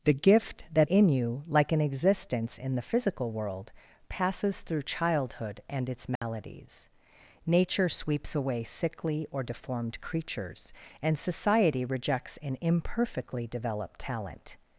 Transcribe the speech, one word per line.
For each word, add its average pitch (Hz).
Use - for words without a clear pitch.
The 147
gift 190
that 156
in 190
you, 127
like 151
an 156
existence 135
in 131
the 120
physical 175
world, 104
passes 190
through 151
childhood 135
and 131
its -
maladies. 113
Nature 180
sweeps -
away 127
sickly 156
or 139
deformed 120
creatures, -
and 156
Society 175
rejects 127
an 135
imperfectly 165
developed 110
talent. -